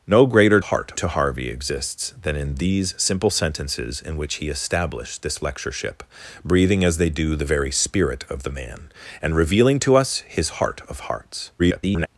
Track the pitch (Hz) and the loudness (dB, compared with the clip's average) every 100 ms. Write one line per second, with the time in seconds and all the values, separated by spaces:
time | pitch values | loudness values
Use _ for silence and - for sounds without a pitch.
0 | - 107 135 113 104 101 - - - - | 4 6 8 6 6 6 2 -4 -4 -4
1 | 90 78 71 64 62 62 - 67 - - | -2 0 0 -2 -6 -8 -6 -6 -6 -8
2 | - - 80 73 71 69 90 98 95 - | -10 -6 -6 -4 -4 -2 0 0 -2 -2
3 | - 95 107 - 82 73 69 - 60 64 | -2 2 2 2 -2 -2 -6 -6 -6 -8
4 | - 78 76 - 76 69 - 87 85 60 | -8 -6 -6 -6 -6 -6 -4 -2 -2 -6
5 | - - 78 - 73 - - - 52 - | -10 -8 -8 -4 -6 -6 -8 -6 -8 -10
6 | - - - - - 90 92 98 90 82 | -20 -20 -20 -14 2 4 6 4 2 2
7 | 87 76 80 76 71 73 69 - - 101 | 0 2 -2 0 0 0 0 -2 -2 0
8 | 76 64 - 65 67 67 62 - - - | 0 -2 -10 -8 -8 -8 -12 -14 -20 -20
9 | - - 78 80 80 101 123 139 135 131 | -20 -6 0 2 4 6 6 4 6 4
10 | 131 - - - 78 - 58 - - 64 | 4 -4 -6 -4 -4 -2 -4 -4 -14 -14
11 | - 58 - - - - 87 90 95 98 | -8 -8 -8 -16 -16 2 2 2 0 0
12 | 78 | -2